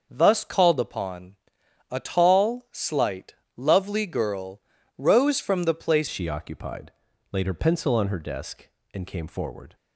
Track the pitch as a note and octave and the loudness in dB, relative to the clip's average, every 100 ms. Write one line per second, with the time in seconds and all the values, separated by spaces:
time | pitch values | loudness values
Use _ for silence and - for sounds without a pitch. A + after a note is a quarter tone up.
0 | _ B2 E3+ A3+ - - F3 D3 A#2 A2+ | _ 4 4 4 -2 4 4 4 -2 -4
1 | F#2+ F2+ F2+ G2 _ _ _ _ _ C3 | -6 -8 -14 _ _ _ _ _ _ -8
2 | - - F3 F#3+ G#3+ B3 _ - - D3 | -2 2 4 4 2 -4 _ -10 -4 0
3 | A2+ F#2+ - _ _ - C#3 F3+ F#3+ G#3 | 0 -2 -12 _ _ -4 2 2 2 -4
4 | G3+ C3 G#2+ G2 F#2+ G2+ _ _ _ - | -2 -2 -2 -4 -10 -14 _ _ _ -2
5 | C#3+ A3 C#4+ C#4 - F#3 E3+ D#3+ - D#3 | 4 4 4 0 -2 0 0 -2 0 0
6 | D3+ - E2 D2+ - - C#2+ G#1+ D#2+ _ | 0 -4 -4 -4 -8 -10 -10 -10 -12 _
7 | _ _ _ G2 F#2+ F2 D#3+ E3+ D3+ A#2 | _ _ _ -4 -2 0 0 0 0 0
8 | G2 F#2+ D2+ C#2 - - _ _ _ - | 0 -4 -6 -8 -10 -16 _ _ _ -10
9 | F2 E2+ D#2+ - D2+ A#1+ A#1+ _ _ | -8 -6 -6 -6 -8 -8 -18 _ _